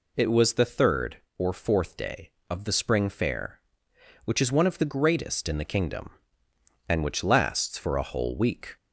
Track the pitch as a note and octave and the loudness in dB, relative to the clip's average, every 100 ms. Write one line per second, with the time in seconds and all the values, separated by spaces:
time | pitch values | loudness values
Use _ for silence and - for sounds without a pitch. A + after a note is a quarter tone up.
0 | _ - A2 A#2 A2+ - A#2+ - B2+ C#2 | _ -2 2 4 4 2 0 4 2 2
1 | A#1+ - _ - F2+ F2+ - G2+ E2+ - | -4 -8 _ -4 -2 -2 0 2 0 -6
2 | G#1 - D#2+ _ _ F2+ G#2+ - - G#2+ | -8 -8 -16 _ _ -6 -2 -2 2 2
3 | G2+ - E2 A1+ G1+ - _ _ _ _ | 2 -2 -2 -2 -8 -14 _ _ _ _
4 | - - - A#2 B2 C#3 F3+ - D3+ C3+ | -20 -10 -4 0 2 2 2 0 -4 2
5 | D#3 E3+ - - - D3+ - G2+ E2+ - | 0 0 -4 -6 -2 -4 0 0 0 -4
6 | - - _ _ _ _ _ _ - E2 | -10 -20 _ _ _ _ _ _ -2 0
7 | D2 - F2 B2 D#2 - - - - C#2 | 0 -2 2 2 2 -4 -6 -6 -2 -2
8 | C2 C2 B1 B1+ A#2 - - - _ | -2 -4 -4 0 -2 -2 -14 -18 _